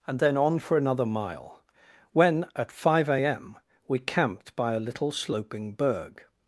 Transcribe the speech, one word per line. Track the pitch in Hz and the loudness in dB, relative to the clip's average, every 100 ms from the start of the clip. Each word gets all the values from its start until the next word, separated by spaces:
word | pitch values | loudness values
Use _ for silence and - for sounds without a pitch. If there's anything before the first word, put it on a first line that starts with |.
| - | -6
and | 131 | 0
then | 151 | 2
on | 139 151 165 | 4 2 2
for | - - | 0 2
another | 135 127 | 2 0
mile, | 113 110 101 76 69 - _ _ _ - _ | 0 -2 -6 -10 -16 -20 _ _ _ -20 _
when | 160 175 160 175 | 4 4 4 -4
at | - - | -6 -6
five | - 165 160 147 | 0 2 2 2
A | 135 | 2
M | 143 120 - 110 _ _ - | 0 -2 -8 -20 _ _ -4
we | 131 | -4
camped | - - 135 92 - | 0 0 0 -2 -10
by | - 117 | -4 -2
a | 113 | -2
little | 110 - 147 | -4 -4 -4
sloping | 147 - 107 107 107 107 | -4 -4 -4 -4 -10 -10
berg. | 101 139 95 76 - - _ | -2 -2 -2 -8 -16 -20 _